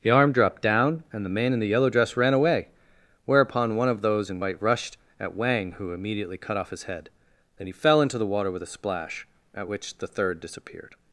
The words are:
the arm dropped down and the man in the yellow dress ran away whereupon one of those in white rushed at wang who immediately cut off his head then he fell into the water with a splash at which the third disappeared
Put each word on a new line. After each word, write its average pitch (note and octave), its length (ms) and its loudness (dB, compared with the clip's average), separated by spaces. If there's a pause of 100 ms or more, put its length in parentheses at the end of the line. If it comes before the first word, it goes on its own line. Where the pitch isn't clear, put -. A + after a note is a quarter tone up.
the A2+ 80 2
arm C#3 220 8
dropped A#2+ 300 2
down B2+ 420 2 (100)
and G#2 120 -6
the F#2 40 -4
man A#2 240 0
in A#2+ 60 0
the G#2+ 80 0
yellow B2 220 4
dress A#2 280 2
ran B2+ 160 4
away C#3 360 2 (560)
whereupon A#2+ 500 2
one B2 140 2
of A2 120 -2
those G#2+ 280 0
in F#2 120 -6
white F#2 260 -6
rushed A2+ 360 0 (200)
at F2+ 160 -8
wang G#2+ 380 -2
who F2+ 200 -8
immediately F#2+ 460 -6
cut - 180 -6
off F#2+ 140 -4
his - 140 -12
head E2 260 -10 (480)
then F#2+ 80 -10
he F#2 60 -10
fell D#3 300 4
into C3 160 0
the A2 80 0
water G2 260 -2
with F2+ 100 -8
a E2+ 40 -10
splash - 600 -8 (280)
at G2+ 140 -10
which - 320 -10
the - 100 -8
third F2+ 320 -4
disappeared - 560 -16 (160)